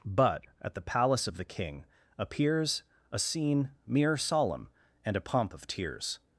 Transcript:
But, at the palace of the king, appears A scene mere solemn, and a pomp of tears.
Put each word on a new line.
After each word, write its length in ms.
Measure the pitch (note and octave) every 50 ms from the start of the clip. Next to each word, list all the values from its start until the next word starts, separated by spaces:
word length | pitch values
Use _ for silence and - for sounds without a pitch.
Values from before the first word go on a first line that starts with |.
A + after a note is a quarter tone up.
| _
But, 400 | G#2 F#2+ C#3+ C3 A2 D#2+ D2+ - - _ _
at 140 | - F2+ -
the 60 | -
palace 460 | E2+ - - B2 B2 C3 C3+ A#2+ -
of 120 | G#2+ F#2
the 60 | F2 F2+
king, 400 | - - - F#2+ D#2 C#2+ C#2 - _ _ _ _ _ _
appears 680 | - G#2 - - - D3 D3 D#3+ D#3+ D#3+ D3+ - - - _ _ _ _ _
A 80 | - G#2
scene 520 | - - - E3 D3+ D3 D3 C#3+ C#3 C3 - _ _
mere 300 | A2+ A#2+ C#3 D3 D#3 D#3
solemn, 520 | C3+ - - E3 D#3 C3+ G2 D2+ B1 A1 - _ _ _ _ _ _ _
and 120 | A2 G2+
a 60 | G2
pomp 320 | - - - B2+ A2 F#2+ -
of 120 | - -
tears. 540 | - - - F2+ D#2 A#1+ - - - - - _ _ _